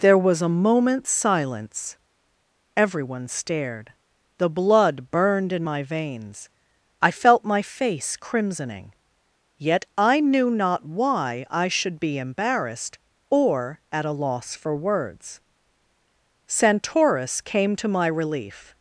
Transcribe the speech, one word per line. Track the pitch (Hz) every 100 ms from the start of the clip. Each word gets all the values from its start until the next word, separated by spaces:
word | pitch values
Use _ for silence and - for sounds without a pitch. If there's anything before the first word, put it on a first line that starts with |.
There | 196 196
was | 185 165
a | 170
moment's | 170 208 240 247 262 -
silence. | - 226 180 135 113 107 - - - _ _ _ _ _ _ _
Everyone | - 208 180 131 127 123
stared. | - - 160 131 113 107 _ _ _ _ _
The | 175
blood | 156 190 214 190 135 127
burned | 170 196 196 190
in | 180
my | 160 147
veins, | 135 160 156 120 107 101 - _ _ _ _ _
I | 165
felt | - 247 240
my | 214 202
face | - - 254 156 -
crimsoning, | - - 233 208 170 131 101 101 _ _ _ _ _ _ _
yet | 143 175 - -
I | 214 294
knew | 294 269 247
not | 226 190 175
why | 156 170 262 233 131 120 135
I | 165 180
should | - 190 160
be | 165 143
embarrassed | 131 127 226 254 127 117 - - _ _ _
or | 285 262 135 123 156 _
at | 156
a | 151
loss | 143 143 123 -
for | - 160
words. | 147 180 196 117 82 - - _ _ _ _ _ _ _ _ _ _
Santoris | _ - 220 208 - 320 302 143 127 -
came | - 208 202 208
to | 220
my | 190
relief. | 170 160 156 151 101 - - _